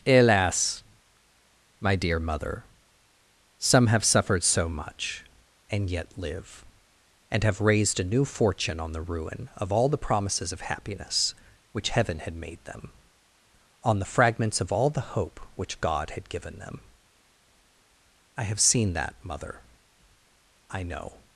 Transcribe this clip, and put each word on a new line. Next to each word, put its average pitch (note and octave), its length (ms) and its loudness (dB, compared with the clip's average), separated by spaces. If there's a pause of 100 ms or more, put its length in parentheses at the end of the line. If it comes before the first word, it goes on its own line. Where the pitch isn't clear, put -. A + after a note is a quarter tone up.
Alas, A2+ 720 6 (960)
my G2 160 2
dear E2+ 240 0
mother, D#2+ 460 -6 (920)
some B2+ 260 6
have A2 180 4
suffered G2 400 2
so E2+ 240 2
much, - 580 -8 (440)
and G2+ 220 -2
yet E2+ 260 -8
live, F2 480 -10 (640)
and A2+ 140 0
have G#2 180 2
raised G#2+ 380 4
a F#2 100 -2
new B2+ 160 4
fortune F2+ 540 0
on E2 140 -6
the D#2+ 80 -6
ruin E2 460 -8 (100)
of G2 140 -4
all A#2 180 2
the D3 100 0
promises G2 520 -2
of F#2 100 -12
happiness - 760 -4 (360)
which - 180 -4
heaven G#2 280 0
had E2 180 -10
made E2 300 -12
them, - 240 -14 (920)
on G#2+ 160 2
the F#2+ 60 -4
fragments A#2+ 540 2
of F#2 120 -4
all A#2 180 2
the D3 240 -6
hope F2 260 -4 (140)
which - 280 -8
God D#2 300 -2
had - 180 -12
given E2+ 280 -12
them! - 240 -14 (1500)
I - 60 -6
have G#2 180 -4
seen G#2+ 340 4
that, D#2+ 280 -4
mother; - 400 -12 (1120)
I F#2+ 100 -6
know C#2+ 400 -10 (140)